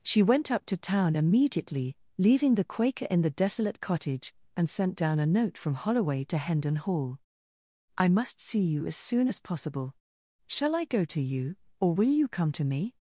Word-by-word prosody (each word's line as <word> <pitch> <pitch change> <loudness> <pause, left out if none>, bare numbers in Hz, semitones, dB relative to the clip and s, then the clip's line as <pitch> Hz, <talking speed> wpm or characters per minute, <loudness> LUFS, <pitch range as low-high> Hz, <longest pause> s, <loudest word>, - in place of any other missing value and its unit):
She 215 -2 +5
went 265 +9 +3
up 235 -4 -1
to 190 - -2
town 185 -2 +1
immediately, 155 - +1 0.2
leaving 250 +7 +5
the 200 - +1
Quaker 240 +7 -2
in 175 -2 +3
the 160 - +1
desolate 200 - -1
cottage, 150 -7 -3 0.2
and 170 -2 +1
sent 190 +3 +1
down 155 -3 +1
a 150 - +1
note 210 +6 +1
from 150 -3 -3
Holloway 150 - -1
to 160 - -2
Hendon 150 -1 -1
Hall. 150 -5 -3 0.8
"I 185 -1 +4
must 215 +8 +2
see 215 -3 +1
you 155 -4 -1
as 160 - -2
soon 250 +1 +2
as 240 - -3
possible. 140 -6 -5 0.5
Shall 295 +2 0
I 335 0 -1
go 235 - 0
to 155 -1 -4
you, 135 +4 -3 0.3
or 175 -3 +3
will 215 +10 +3
you 295 -1 +3
come 170 -9 -1
to 150 - -4
me?" 145 - -2
180 Hz, 190 wpm, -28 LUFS, 150-225 Hz, 0.8 s, She